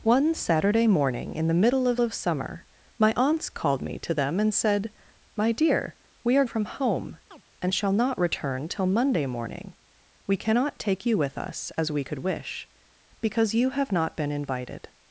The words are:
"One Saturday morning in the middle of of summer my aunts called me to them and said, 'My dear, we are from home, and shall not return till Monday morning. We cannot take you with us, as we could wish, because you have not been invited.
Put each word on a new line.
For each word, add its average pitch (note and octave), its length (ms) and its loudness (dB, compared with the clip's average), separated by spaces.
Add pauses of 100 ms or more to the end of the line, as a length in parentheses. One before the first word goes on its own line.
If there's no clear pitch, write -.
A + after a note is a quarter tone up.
"One C#4 300 4
Saturday G3+ 540 2
morning C3+ 480 2
in D#3+ 100 0
the E3 140 2
middle B3+ 280 2
of A#3+ 140 0
of A#3 140 0
summer D#3 520 -4 (340)
my G#3+ 160 6
aunts D4+ 340 0
called C#3 320 0
me - 160 -6
to - 160 -4
them D3 240 0
and G#3+ 160 2
said, G#3 380 0 (440)
'My A3 140 2
dear, A#3 460 0 (260)
we B3 140 2
are C#4 80 4
from A3+ 200 -2
home, F#3 540 -2 (460)
and F#3 100 0
shall G3 200 0
not A#3+ 260 0
return C#3+ 480 -2
till F#3 180 -2
Monday G3+ 400 2
morning. A#2+ 480 -6 (540)
We G3 100 2
cannot A#3+ 400 0
take - 260 -2
you A#3 140 2
with C#3 180 0
us, - 440 -8
as D#3+ 120 0
we D3 120 0
could C3+ 180 -6
wish, C3+ 480 -6 (540)
because A3 320 0
you B3 160 2
have C4+ 200 -2
not E3 280 0
been D3 140 -2
invited. C#3 580 -6 (200)